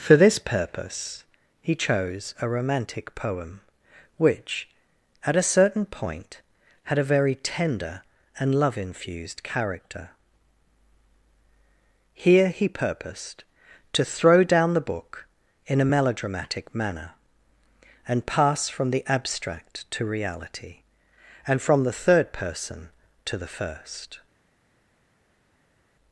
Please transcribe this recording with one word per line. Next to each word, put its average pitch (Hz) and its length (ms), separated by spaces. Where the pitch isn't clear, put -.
For - 140
this 190 240
purpose - 840
he 165 140
chose 95 680
a 120 80
romantic 123 640
poem, 92 480
which, - 500
at 151 80
a 180 80
certain 202 420
point, - 560
had 143 120
a 143 160
very 139 220
tender 95 680
and 135 160
love 139 240
infused 90 640
character. 95 680
Here 185 340
he 196 180
purposed - 760
to 143 100
throw 170 400
down 170 300
the 160 140
book - 400
in 135 120
a 135 120
melodramatic 107 840
manner, 87 420
and 120 180
pass 147 440
from 131 220
the 131 180
abstract - 840
to - 140
reality, 90 800
and 131 160
from 143 220
the 123 160
third 175 320
person 82 600
to - 120
the 87 140
first. - 680